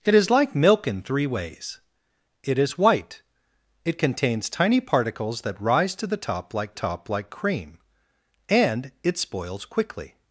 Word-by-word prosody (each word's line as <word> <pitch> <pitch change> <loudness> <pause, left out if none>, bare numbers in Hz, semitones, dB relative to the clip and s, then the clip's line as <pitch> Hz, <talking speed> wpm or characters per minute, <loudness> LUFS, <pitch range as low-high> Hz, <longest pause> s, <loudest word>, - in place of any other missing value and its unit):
It 210 0 +5
is 205 -3 +7
like 265 - +4
milk 200 +8 +6
in 95 -3 -3
three 140 +7 -1
ways: 85 - -7 0.6
it 135 -1 -1
is 140 -1 +1
white, 230 - +3 0.6
it 165 0 -1
contains 120 - 0
tiny 210 - +3
particles 115 - -1
that 100 -2 -7
rise 175 - +2
to 215 - -5
the 210 +1 -2
top 90 - -6
like 105 -1 -5
top 85 -1 -6
like 100 -1 -4
cream, 110 - -4 0.7
and 125 +5 +3
it 175 0 0
spoils 95 - -5
quickly. 220 0 -5
135 Hz, 155 wpm, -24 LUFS, -, 0.7 s, is